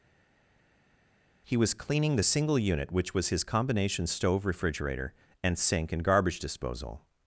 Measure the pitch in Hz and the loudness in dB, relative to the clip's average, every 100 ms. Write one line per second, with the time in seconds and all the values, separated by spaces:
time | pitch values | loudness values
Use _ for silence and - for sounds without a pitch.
0 | _ _ _ _ _ _ _ _ _ _ | _ _ _ _ _ _ _ _ _ _
1 | _ _ _ _ - 120 110 - - 151 | _ _ _ _ -2 4 4 2 -2 0
2 | 151 131 92 151 147 143 101 78 71 90 | 2 2 2 2 2 2 2 0 0 -2
3 | - 98 - 90 - 110 131 110 98 - | 0 -2 0 -2 0 -2 0 0 0 -2
4 | 85 - 92 95 101 85 85 76 73 64 | -4 0 2 2 0 -2 -2 -2 -4 -4
5 | 65 _ _ _ 90 87 - 87 80 82 | -6 _ _ _ -2 0 0 0 -2 -2
6 | 85 98 90 - 71 - 65 62 62 55 | 4 4 2 -2 -8 -6 -8 -6 -10 -12
7 | _ _ | _ _